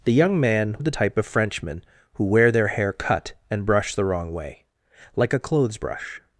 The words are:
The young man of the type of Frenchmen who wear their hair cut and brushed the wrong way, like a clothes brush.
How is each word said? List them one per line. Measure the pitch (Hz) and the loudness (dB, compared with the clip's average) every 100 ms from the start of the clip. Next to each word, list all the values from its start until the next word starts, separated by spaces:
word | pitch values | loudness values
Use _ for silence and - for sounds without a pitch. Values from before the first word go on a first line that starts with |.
The | - | 2
young | 120 175 190 | 4 4 2
man | 123 110 107 107 | 2 2 0 -2
of | |
the | 156 | -4
type | - 104 110 | 0 0 0
of | 104 | -2
Frenchmen | 113 107 - 78 78 _ _ _ | -2 -2 -4 -8 -10 _ _ _
who | - 98 | -4 2
wear | 110 117 | 6 6
their | 117 104 | 4 0
hair | - 101 | 0 -2
cut | - - 95 - - _ | -4 -2 -2 -4 -20 _
and | 107 | -4
brushed | 101 104 - - | 2 2 0 -2
the | |
wrong | 95 90 85 | 0 0 -4
way, | 82 73 - _ _ _ _ - - | -8 -10 -14 _ _ _ _ -8 -2
like | 120 | 0
a | 135 | 0
clothes | - 156 123 110 | 0 0 0 -2
brush. | 62 - - - _ | -8 -8 -12 -16 _